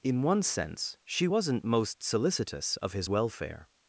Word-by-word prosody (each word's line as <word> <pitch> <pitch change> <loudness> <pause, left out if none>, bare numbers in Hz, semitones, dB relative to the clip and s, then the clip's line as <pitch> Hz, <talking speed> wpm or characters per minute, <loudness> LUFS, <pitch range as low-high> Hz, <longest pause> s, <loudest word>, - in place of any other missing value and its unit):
In 130 0 +1
one 190 +7 +4
sense 90 - -1
she 180 - +1
wasn't 175 - +1
most 115 -2 +1
solicitous 70 - 0
of 95 0 -5
his 95 -2 -3
welfare! 105 +3 -2
115 Hz, 155 wpm, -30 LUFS, 100-155 Hz, -, one